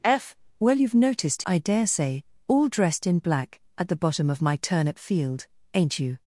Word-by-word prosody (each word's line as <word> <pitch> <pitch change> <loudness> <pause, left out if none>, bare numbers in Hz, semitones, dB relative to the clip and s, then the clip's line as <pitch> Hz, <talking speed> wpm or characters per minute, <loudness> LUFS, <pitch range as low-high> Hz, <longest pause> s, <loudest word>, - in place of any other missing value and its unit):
f 255 +4 +1 0.2
Well, 245 +5 +4
you've 260 -4 +1
noticed 235 - +2
I 185 -2 +2
dare 205 +7 +1
say, 140 -7 0 0.2
all 280 +4 +4
dressed 195 - 0
in 175 -1 +3
black, 155 -6 -3 0.2
at 180 -1 -3
the 175 - -1
bottom 155 -2 0
of 140 +2 -4
my 145 -1 +2
turnip 155 -1 -1
field, 140 -9 -3 0.3
ain't 175 -7 +1
you? 130 -2 -4
170 Hz, 190 wpm, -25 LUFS, 145-220 Hz, 0.3 s, Well